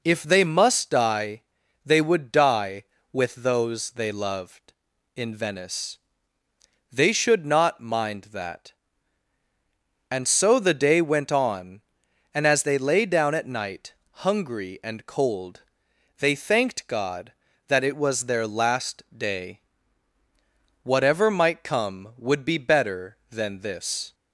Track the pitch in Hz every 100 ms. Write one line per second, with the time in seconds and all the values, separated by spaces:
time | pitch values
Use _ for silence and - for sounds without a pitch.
0 | 160 170 151 190 175 160 233 - - 139
1 | 113 107 107 110 _ _ _ _ 139 156
2 | 156 175 127 147 139 110 101 98 _ _
3 | _ 131 123 - 123 123 117 113 - -
4 | 110 101 101 95 90 - _ _ _ _
5 | _ - 117 107 107 98 90 - - -
6 | _ _ _ _ _ _ _ _ _ 120
7 | 170 220 - 220 147 151 170 - 117 113
8 | 110 104 104 104 87 - - _ _ _
9 | _ _ _ _ _ _ _ _ _ _
10 | _ 131 127 - 196 254 185 143 143 170
11 | 160 151 139 143 127 95 90 95 _ _
12 | _ _ _ 147 151 147 147 139 135 180
13 | 220 170 147 156 127 120 101 95 - _
14 | _ - 185 208 156 113 92 95 110 110
15 | - - 135 101 92 - _ _ _ _
16 | _ _ 143 143 - 214 254 - - 113
17 | 95 90 101 _ _ _ _ 135 135 151
18 | 147 123 120 117 110 107 117 123 - -
19 | _ 113 110 95 90 95 _ _ _ _
20 | _ _ _ _ _ _ _ _ 123 131
21 | 135 160 214 190 165 165 - 135 104 95
22 | 101 120 120 143 135 160 123 151 110 92
23 | 92 _ _ 113 107 95 101 90 - -
24 | - _ _